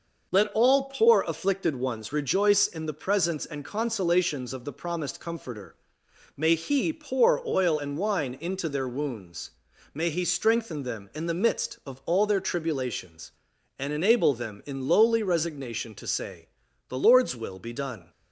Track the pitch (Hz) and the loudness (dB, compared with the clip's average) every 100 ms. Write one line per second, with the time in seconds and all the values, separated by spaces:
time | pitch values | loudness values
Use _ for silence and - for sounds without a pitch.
0 | _ _ _ 185 208 220 247 277 277 - | _ _ _ 2 2 4 4 4 2 4
1 | 233 208 180 151 190 190 165 131 127 113 | 6 6 2 -2 0 2 0 0 -2 -2
2 | 107 151 139 185 208 202 - 165 156 - | -2 -2 0 2 4 2 0 -2 -6 -6
3 | - 202 170 156 - 147 143 208 233 - | -2 0 0 -2 -6 -8 -6 -4 -2 0
4 | 170 180 175 139 123 127 123 - 175 170 | 2 2 2 -4 -6 -6 -8 -8 -6 -4
5 | 147 - 170 170 - 110 87 _ _ _ | -4 -6 -8 -6 -6 -8 -10 _ _ _
6 | _ _ - - 160 165 - 285 180 - | _ _ -20 -2 2 2 2 0 0 -4
7 | - 262 226 143 - 170 180 156 143 143 | -4 4 4 4 0 2 2 2 -2 -2
8 | 214 190 135 127 175 190 160 135 131 123 | 0 0 -2 -4 -4 -2 -2 -2 -2 -2
9 | 147 113 90 85 - _ _ _ _ 147 | -4 -4 -10 -14 -14 _ _ _ _ -4
10 | 165 156 170 - 220 233 - 151 127 110 | -2 0 -2 0 2 2 -2 -6 -4 -8
11 | 101 156 170 165 220 - - - - 127 | -8 -6 -2 2 2 0 -8 -10 -12 -10
12 | - 180 202 202 190 175 160 139 131 - | -2 0 2 0 0 -2 -2 -2 -2 -6
13 | 85 82 - _ _ _ _ - 139 151 | -10 -18 -20 _ _ _ _ -8 -4 0
14 | 190 233 165 117 113 101 - 135 131 185 | 4 4 4 2 -4 -8 -8 -6 2 4
15 | 233 226 196 170 165 147 127 113 117 107 | 4 4 2 0 0 -6 -6 -6 -8 -10
16 | - - 110 87 - _ _ _ _ 127 | -6 -6 -6 -10 -18 _ _ _ _ 0
17 | 190 254 190 131 110 95 120 120 139 107 | 4 6 4 -4 -8 -6 -8 -6 -6 -8
18 | 87 _ _ | -14 _ _